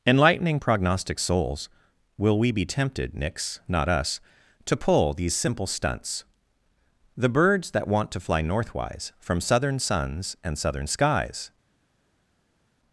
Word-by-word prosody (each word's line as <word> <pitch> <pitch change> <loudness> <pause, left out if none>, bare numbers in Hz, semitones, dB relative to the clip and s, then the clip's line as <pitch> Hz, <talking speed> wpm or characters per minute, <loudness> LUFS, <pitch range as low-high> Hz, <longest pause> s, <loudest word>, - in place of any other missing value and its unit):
Enlightening 155 +4 +6
prognostic 95 -7 0
souls. 70 +4 -1 0.5
Will 105 +1 +3
we 120 +2 +4
be 100 -6 -1
tempted, 135 - -3
nix, - - -5
not - - 0
us, - - +1 0.5
To - - +2
pull 75 - +3
these 85 +2 -1
simple 100 +1 -1
stunts. - - -3 0.9
The 130 +2 +2
birds 180 +7 +4
that 190 - -2
want 105 +1 +1
to - - -5
fly 85 -2 0
northwise 100 +9 -4
From 90 -1 -2
southern 130 +8 +2
suns 80 - -2
and 75 -4 -5
southern 70 -1 -3
skies. - - 0
105 Hz, 130 wpm, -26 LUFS, 85-130 Hz, 0.9 s, Enlightening